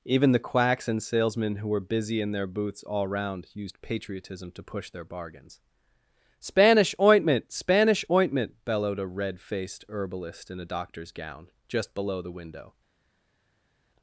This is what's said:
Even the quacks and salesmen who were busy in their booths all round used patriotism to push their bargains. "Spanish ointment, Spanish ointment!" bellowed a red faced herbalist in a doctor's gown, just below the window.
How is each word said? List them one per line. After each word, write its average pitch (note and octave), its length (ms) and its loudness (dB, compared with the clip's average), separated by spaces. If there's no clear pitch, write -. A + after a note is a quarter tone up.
Even C3 260 4
the B2 80 4
quacks B2 480 0
and A2 140 -2
salesmen A2 560 0
who G#2 100 -6
were G#2 120 0
busy A2 420 -2
in G#2 100 -2
their G2+ 160 -2
booths G2+ 360 -6
all G2+ 240 -2
round G2 460 -4
used G2+ 280 -10
patriotism F#2 720 -8
to G2 100 -14
push - 260 -10
their F2 140 -12
bargains. E2+ 560 -12
"Spanish G#3+ 600 6
ointment, F3 520 6
Spanish G#3 580 2
ointment!" D#3 440 2
bellowed G#2 380 -2
a G2 60 -4
red F#2+ 340 -6
faced F#2+ 480 -8
herbalist F#2 640 -6
in F2+ 100 -8
a F2 40 -8
doctor's F2 460 -8
gown, D#2 380 -12
just - 280 -4
below G2 260 -4
the F2 100 -8
window. E2 440 -14